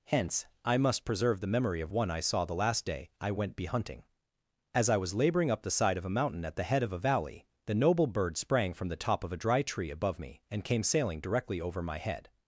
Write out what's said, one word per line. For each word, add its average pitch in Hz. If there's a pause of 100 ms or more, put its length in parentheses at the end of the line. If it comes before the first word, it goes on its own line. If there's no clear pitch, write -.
Hence - (180)
I 120
must 135
preserve 110
the 98
memory 113
of 80
one 104
I 82
saw 90
the 85
last 107
day 73 (120)
I 101
went 98
bee 90
hunting. 82 (680)
As 117
I 110
was 92
laboring 160
up 110
the 92
side 95
of 90
a 95
mountain 113
at 78
the 95
head 123
of 98
a 87
valley, 101 (180)
the 107
noble 160
bird 90
sprang 107
from 90
the 82
top -
of 87
a 85
dry 120
tree 90
above 82
me 65 (100)
and 107
came 113
sailing 107
directly 95
over 87
my 80
head. - (180)